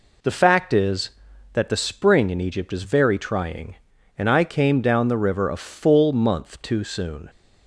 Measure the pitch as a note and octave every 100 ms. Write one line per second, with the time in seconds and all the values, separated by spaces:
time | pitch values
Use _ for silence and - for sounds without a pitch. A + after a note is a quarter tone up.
0 | _ _ C3 - F3+ F3+ - A2 G2 F#2+
1 | - _ - - - - A2 G#2+ - -
2 | G3 F#3 G2 F2+ F2+ G2 F2+ F2+ G2+ C#3+
3 | C3+ G2 - G2+ E2+ D#2+ D#2+ - _ _
4 | _ - G#2 C#3+ E3+ D3+ C#3 C#3 A#2+ A#2
5 | A#2+ A#2 G2+ F#2+ G2 E2 - - D#3+ D3+
6 | D3+ B2+ A2+ E2+ - - - A2+ G2+ -
7 | F2 D2 - _ _ _